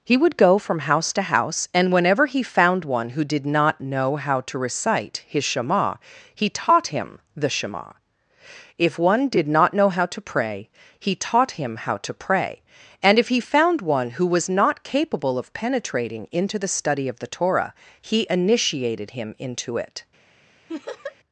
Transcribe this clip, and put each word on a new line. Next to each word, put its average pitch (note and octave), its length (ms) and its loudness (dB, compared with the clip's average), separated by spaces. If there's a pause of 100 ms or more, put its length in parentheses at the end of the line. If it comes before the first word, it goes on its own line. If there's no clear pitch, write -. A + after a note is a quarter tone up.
He A#3+ 140 2
would D#4 200 2
go F#3+ 200 8
from F#3 220 -4
house D3+ 340 0
to G3+ 80 -2
house, D#3 520 -2
and F3+ 200 4
whenever F#3 320 4
he C4+ 160 -4
found F3+ 440 2
one A#2+ 260 -2
who D3+ 120 -2
did C#3+ 220 -2
not D3+ 340 2
know C3+ 360 -2
how C3+ 260 -2
to - 160 -10
recite B2+ 680 -4
his C#3+ 160 -2
Shema', C3 540 -2 (360)
he G#3 160 -2
taught - 380 2
him G2+ 320 -6 (160)
the D3 140 -2
Shema'; - 460 -8 (840)
if E3 180 2
one G#3 320 2
did F3 180 2
not D#3 280 4
know G3+ 140 4
how F3+ 180 0
to - 120 -12
pray A2 480 -4 (320)
he G3 140 -2
taught A#3 380 0
him A#2+ 240 -6
how G#2+ 220 -4
to - 180 -10
pray; - 480 -2 (400)
and G3+ 160 6
if A#3+ 80 0
he B3+ 120 0
found D#4 440 2
one C3 280 0
who C#3+ 140 0
was F3 240 0
not G3+ 360 0
capable D3 540 -2
of - 140 -8
penetrating A#2+ 800 -4
into G3 260 -2
the F#3+ 100 -4
study C#3 380 -2
of B2 140 -6
the B2 60 -8
Torah, D#3 480 -2 (260)
he - 300 -2
initiated D3+ 800 0
him A2 280 -10
into B2 380 -8
it. - 300 -8 (1300)